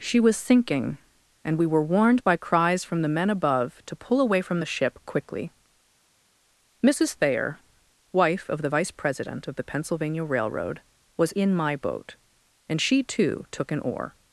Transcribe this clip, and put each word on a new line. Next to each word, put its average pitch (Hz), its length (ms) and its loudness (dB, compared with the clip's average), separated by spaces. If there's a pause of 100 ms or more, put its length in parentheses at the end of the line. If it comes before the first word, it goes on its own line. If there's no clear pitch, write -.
She - 160 2
was 226 160 6
sinking, 151 600 2 (480)
and 156 140 0
we 170 80 4
were 156 180 2
warned 220 380 4
by 180 120 4
cries 170 480 2
from 170 200 -2
the 151 120 0
men 180 140 0
above 147 560 0
to - 100 -10
pull - 240 -2
away 208 220 2
from 180 180 -2
the 165 80 -2
ship - 400 -2
quickly. - 460 -6 (1300)
Missus 294 320 2
Thayer, 139 420 -2 (540)
wife 185 360 2
of 151 140 -4
the 143 80 -2
vice 151 220 0
president - 580 -6
of 135 80 -10
the 127 80 -8
Pennsylvania 156 580 -4
Railroad, 127 600 -4 (340)
was 165 160 2
in 196 220 2
my 151 220 0
boat, 67 400 -8 (520)
and 160 100 -2
she, 262 240 2
too, - 500 -2
took - 200 -6
an 151 80 -4
oar. - 360 -6 (160)